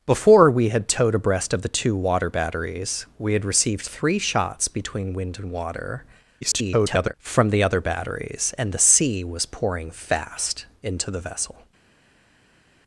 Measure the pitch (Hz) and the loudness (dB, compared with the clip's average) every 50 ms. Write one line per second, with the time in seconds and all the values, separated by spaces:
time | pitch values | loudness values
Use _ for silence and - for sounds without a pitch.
0 | _ - 123 - - 208 220 208 170 151 120 123 117 107 104 113 104 - - - | _ 2 0 4 8 8 10 10 10 8 8 4 2 2 2 0 0 0 0 2
1 | 123 113 107 107 - 104 95 92 - - - 92 92 - - - - 123 104 95 | 2 2 2 2 2 2 0 0 0 -2 -4 -4 -2 -4 -4 0 0 0 0 2
2 | 92 92 90 90 90 85 - 85 80 80 - 82 85 90 85 87 95 - - - | 0 0 0 0 0 -2 -2 -2 -4 -2 -4 -6 -6 -6 -6 -8 -6 -6 -6 -8
3 | - - _ - 110 107 104 104 104 101 92 - - 120 104 98 - - - - | -10 -14 _ -6 -2 0 0 0 0 0 0 0 0 0 -2 -4 -6 -12 -8 -2
4 | - 151 190 208 - - - 110 92 87 - - - - - 107 98 - - 107 | 0 0 0 0 -2 0 0 0 0 0 -2 -6 -6 -4 -4 -6 -8 -6 -6 -6
5 | 98 95 92 95 95 90 90 98 95 87 87 85 85 82 80 - 50 - 113 131 | -6 -4 -4 -4 -6 -6 -8 -8 -10 -8 -6 -6 -6 -6 -8 -8 -8 -8 -10 -10
6 | - - - _ _ _ _ _ - - - - 113 95 92 117 104 98 - 92 | -12 -18 -20 _ _ _ _ _ -4 -2 -2 -2 -2 0 2 2 2 4 2 0
7 | 90 - - _ - - - 135 117 107 101 104 98 98 - 92 - - 82 87 | 0 0 -6 _ -12 0 2 2 4 4 4 2 2 2 2 0 -2 -2 -4 -4
8 | - - - - - - - - - - - - 123 101 90 90 - - - - | -6 -8 -8 -8 -8 -10 -8 -6 -6 -6 -4 -4 -4 -4 0 2 4 4 6 4
9 | 165 135 107 95 90 85 85 82 - - - - 120 101 87 85 80 82 - - | 4 0 -2 -4 -6 -6 -6 -6 -8 -8 -4 -4 -2 -2 -2 -4 -8 -10 -14 -16
10 | - - 90 78 - - - - - - - - - - _ _ - 107 92 87 | -2 -2 -2 -2 -2 -8 -8 -8 -6 -6 -6 -8 -12 -20 _ _ -6 -6 -4 -4
11 | - - 92 87 85 - - - - - - - - _ _ _ _ _ _ _ | -4 -6 -6 -8 -8 -8 -8 -8 -10 -10 -10 -20 -20 _ _ _ _ _ _ _
12 | _ _ _ _ _ _ _ _ _ _ _ _ _ _ _ _ _ | _ _ _ _ _ _ _ _ _ _ _ _ _ _ _ _ _